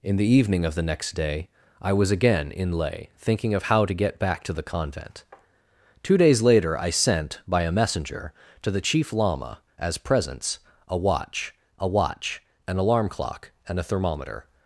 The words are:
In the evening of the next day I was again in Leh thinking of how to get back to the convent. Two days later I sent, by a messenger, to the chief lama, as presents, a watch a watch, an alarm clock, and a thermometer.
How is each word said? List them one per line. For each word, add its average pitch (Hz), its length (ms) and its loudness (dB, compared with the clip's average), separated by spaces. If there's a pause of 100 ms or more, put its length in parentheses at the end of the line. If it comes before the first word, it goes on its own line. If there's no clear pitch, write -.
In 98 140 0
the 101 80 2
evening 104 400 4
of 80 80 -2
the 85 80 -2
next 80 320 -4
day 76 340 -4 (320)
I 98 140 -2
was 101 160 2
again 95 420 2
in 92 200 -4
Leh 80 340 -4 (140)
thinking 110 340 -2
of 98 100 -2
how 110 220 4
to 98 80 -4
get 98 240 -2
back - 280 -4
to - 80 -6
the 78 100 -6
convent. - 600 -8 (760)
Two 190 160 4
days 151 240 6
later 107 340 6
I 87 140 -4
sent, 82 580 0
by 87 140 2
a 82 100 0
messenger, 95 640 -2 (300)
to 107 80 -2
the 95 100 -2
chief - 320 0
lama, 78 460 -2 (180)
as 85 220 -4
presents, - 580 -2 (300)
a 92 100 -4
watch - 560 -2 (240)
a 95 100 -2
watch, - 540 -2 (280)
an 92 80 -2
alarm 104 320 2
clock, - 420 -8 (160)
and 90 120 -2
a 85 40 -2
thermometer. 76 640 -4 (200)